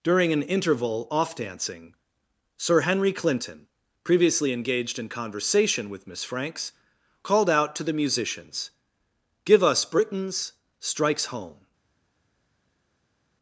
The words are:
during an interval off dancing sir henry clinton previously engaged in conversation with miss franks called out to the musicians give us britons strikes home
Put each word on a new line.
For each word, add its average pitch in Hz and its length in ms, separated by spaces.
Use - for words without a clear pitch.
during 175 300
an 151 100
interval 131 680
off 160 240
dancing 90 600
sir 170 240
henry 190 320
clinton 117 540
previously 160 480
engaged 123 460
in 113 100
conversation 113 800
with 98 180
miss 87 160
franks 135 500
called 202 280
out 151 240
to - 80
the 160 100
musicians 127 760
give 190 180
us 147 220
britons 190 680
strikes - 480
home 95 400